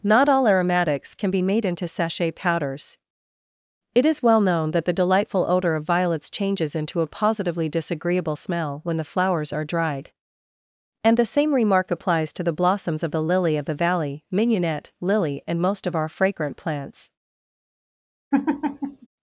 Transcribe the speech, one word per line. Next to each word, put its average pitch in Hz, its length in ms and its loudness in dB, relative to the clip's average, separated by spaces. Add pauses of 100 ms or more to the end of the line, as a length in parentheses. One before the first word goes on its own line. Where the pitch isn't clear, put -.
Not 226 240 4
all 269 200 4
aromatics 180 640 2
can - 160 -2
be 185 140 0
made 196 200 2
into 175 240 -2
sachet 165 440 -2
powders; 160 680 -4 (960)
it 247 100 4
is 302 200 2
well 226 180 6
known 170 300 2
that 170 140 0
the 175 140 0
delightful 185 480 2
odor 180 280 2
of 156 80 -4
violets 175 440 0
changes 196 460 -2
into 156 280 -2
a 160 60 0
positively 175 640 -2
disagreeable 165 640 -2
smell 151 520 -4
when 165 120 -2
the 160 140 -6
flowers 180 420 0
are 156 120 -4
dried, 156 480 -4 (920)
and 226 140 6
the 233 80 4
same 294 280 2
remark 208 380 2
applies 165 440 0
to 170 100 -6
the 160 120 0
blossoms 180 460 0
of 156 80 -2
the 160 140 0
lily 170 320 2
of 143 80 -4
the 156 100 -4
valley, 156 560 -2
mignonette, 180 680 -2
lily, 175 480 0
and 170 120 -2
most 196 240 0
of 165 120 -2
our 156 120 -2
fragrant 165 480 -2
plants. 147 540 -8 (2250)